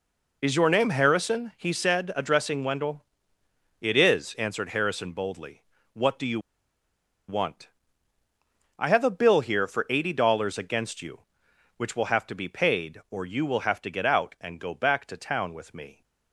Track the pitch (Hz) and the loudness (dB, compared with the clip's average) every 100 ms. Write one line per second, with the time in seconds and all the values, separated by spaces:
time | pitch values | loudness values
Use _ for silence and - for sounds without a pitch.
0 | _ _ _ _ 139 135 165 185 240 139 | _ _ _ _ 0 4 4 4 2 4
1 | 139 175 - 226 233 _ 175 165 185 180 | 4 4 0 -4 -4 _ -6 0 0 0
2 | 185 143 139 151 - 143 135 139 147 151 | -2 -6 2 2 2 -4 -2 -2 -4 -6
3 | _ _ _ _ _ _ _ _ 113 117 | _ _ _ _ _ _ _ _ 2 6
4 | 180 98 - - 110 101 92 110 104 - | 6 4 -2 -6 -4 -4 -4 0 -2 -2
5 | 92 87 95 85 73 76 _ _ _ 113 | -8 -6 -6 -6 -14 -18 _ _ _ 0
6 | 131 - 131 113 - _ _ _ _ _ | 0 0 -4 -4 -8 _ _ _ _ _
7 | _ _ - 101 90 - - _ _ _ | _ _ -6 -2 -2 -6 -20 _ _ _
8 | _ _ _ _ _ _ _ - 139 226 | _ _ _ _ _ _ _ -6 2 4
9 | 262 185 233 180 117 101 98 - - 135 | 2 2 4 4 2 0 0 -2 -2 -2
10 | 165 135 113 110 104 101 90 117 113 - | -2 2 2 2 0 -4 -6 -6 -6 -10
11 | 82 - _ _ _ _ _ _ 117 120 | -14 -16 _ _ _ _ _ _ -6 -2
12 | 107 113 - 98 92 - 175 101 80 95 | 2 0 0 -10 -10 0 2 2 -4 -14
13 | _ 101 90 113 156 120 107 101 101 90 | _ -8 -6 -4 -2 0 0 -2 -4 -2
14 | 113 127 82 - 90 85 92 80 139 139 | 0 0 -2 -12 -14 -10 -10 -2 -2 -2
15 | - 90 - 135 92 82 76 85 71 _ | -6 -16 -6 -6 -4 -8 -16 -16 -16 _
16 | _ _ _ | _ _ _